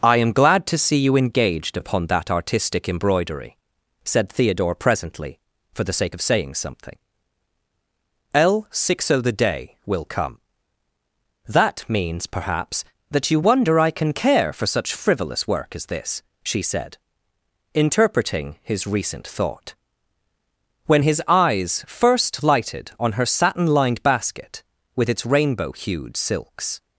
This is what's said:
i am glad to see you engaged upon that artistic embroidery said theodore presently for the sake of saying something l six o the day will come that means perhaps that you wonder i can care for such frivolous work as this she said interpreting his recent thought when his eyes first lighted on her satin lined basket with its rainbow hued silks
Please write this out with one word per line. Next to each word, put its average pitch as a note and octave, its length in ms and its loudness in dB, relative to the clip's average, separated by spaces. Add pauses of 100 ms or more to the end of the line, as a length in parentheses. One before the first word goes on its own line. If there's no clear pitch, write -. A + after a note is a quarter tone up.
i A#2 140 6
am A#2 140 2
glad D#3 360 4
to E3 100 -2
see D3+ 200 0
you C3+ 180 2
engaged A2+ 640 0
upon F2 300 -2
that E2+ 240 -2
artistic - 580 -2
embroidery F2 680 -2 (460)
said - 260 0
theodore F#2 440 0
presently D#2+ 640 -2 (340)
for A2 100 -4
the F2 100 -2
sake F2+ 220 -2
of F2 80 -10
saying F#2 320 0
something - 440 -12 (1400)
l F#3+ 380 4
six - 400 -2
o C3+ 80 4
the A#2 140 0
day D#2+ 420 -2 (100)
will F2 200 -2
come C#2 340 -6 (1040)
that E3+ 440 0
means E2+ 380 -2
perhaps F2 580 -6 (260)
that C#3+ 180 -2
you D#3 120 2
wonder F3+ 400 4
i D#3+ 100 4
can D#3 240 -2
care G#3+ 400 2
for - 140 -4
such - 260 -4
frivolous F#2+ 540 -2
work E2+ 280 -4
as - 120 -10
this - 340 -8 (220)
she - 180 -2
said - 380 -6 (720)
interpreting C3+ 880 2
his G2+ 240 -4
recent G2 400 -4
thought - 480 -6 (1120)
when D3 180 4
his D3+ 240 2
eyes C#3 640 2
first - 560 2
lighted C3 560 0
on A#2 140 0
her A#2+ 120 0
satin F3 420 0
lined C3+ 360 2
basket - 580 -2 (360)
with A#2+ 100 2
its - 180 -2
rainbow B2+ 460 0
hued C#2+ 460 -6
silks - 640 -6 (180)